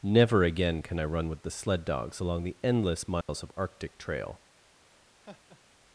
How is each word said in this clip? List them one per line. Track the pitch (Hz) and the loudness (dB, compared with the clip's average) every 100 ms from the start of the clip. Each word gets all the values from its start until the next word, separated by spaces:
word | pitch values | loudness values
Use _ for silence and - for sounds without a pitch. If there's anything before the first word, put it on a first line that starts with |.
Never | 98 110 117 110 | 6 6 8 6
again | 87 82 87 80 | 4 4 0 0
can | - 85 | -4 -4
I | |
run | 76 82 82 | -2 -2 -2
with | 78 | -4
the | 82 | -8
sled | - - 92 | -6 -2 -2
dogs | 80 69 57 - | 0 -4 -4 -4
along | 90 87 | -4 -2
the | 87 - | -4 -4
endless | 127 120 95 82 - | 0 2 2 -2 -2
miles | 87 - 73 | -4 -4 -8
of | 85 - | -8 -6
Arctic | 92 - 78 - | -6 -6 -12 -10
trail. | - 73 50 - _ _ _ _ _ _ _ _ - - _ 175 _ _ _ | -6 -6 -6 -12 _ _ _ _ _ _ _ _ -20 -20 _ -20 _ _ _